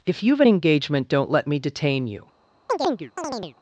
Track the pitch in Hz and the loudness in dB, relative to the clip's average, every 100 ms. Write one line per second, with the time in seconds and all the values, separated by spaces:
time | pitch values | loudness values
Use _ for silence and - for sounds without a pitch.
0 | - - 214 285 262 190 160 151 - 143 | -4 -2 0 4 6 6 4 2 2 -2
1 | 127 143 139 147 143 147 139 - 147 135 | 0 0 2 0 0 -4 -4 -4 -2 -2
2 | 123 98 - _ _ _ - 349 349 226 | -4 -10 -16 _ _ _ -8 -2 -2 -4
3 | 135 - 320 240 175 120 | -10 -10 -10 -10 -12 -14